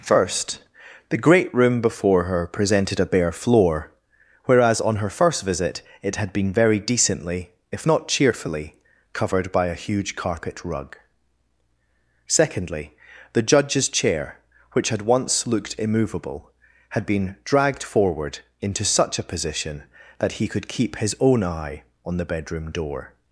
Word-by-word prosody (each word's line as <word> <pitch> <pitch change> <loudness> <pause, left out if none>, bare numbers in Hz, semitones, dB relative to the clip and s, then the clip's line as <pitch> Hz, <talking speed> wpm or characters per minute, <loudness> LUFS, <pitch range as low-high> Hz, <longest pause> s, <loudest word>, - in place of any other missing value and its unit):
First, - - +1 0.5
the - - 0
great 175 +5 +5
room 125 0 +4
before 100 -6 +3
her 85 -1 -2
presented 100 +1 +1
a 95 - +3
bare 85 -2 +2
floor, 90 -11 +2 0.5
whereas 120 -3 +5
on 110 - +1
her 105 -1 -4
first 170 - +2
visit 95 -3 -3 0.2
it 100 0 -3
had 105 -3 -5
been 95 -1 -1
very 110 +1 +4
decently, 90 -6 +1 0.2
if - - -7
not - - +2
cheerfully, 75 -1 0 0.4
covered 95 0 -2
by 90 -2 +2
a 85 0 -7
huge 100 -1 -3
carpet - - -6
rug. - - -8 1.3
Secondly, 75 -4 +1 0.4
the 115 - +3
judge's 140 +2 +4
chair, - - -1 0.3
which - - 0
had 110 - -2
once 125 +4 +2
looked 110 -4 -3
immovable, 110 -1 -3 0.4
had - - -4
been 100 -2 -2
dragged 140 -1 +2
forward 80 -7 -1 0.2
into 100 +1 -3
such 95 - +3
a - - -4
position 75 -2 -5 0.4
that - - -1
he - - -2
could - - -6
keep - - -3
his 105 -2 -1
own 130 -4 +5
eye 80 -4 -6 0.2
on 90 - -4
the 85 - -4
bedroom 80 0 -7
door. 80 -3 -7
100 Hz, 145 wpm, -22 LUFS, 85-115 Hz, 1.3 s, great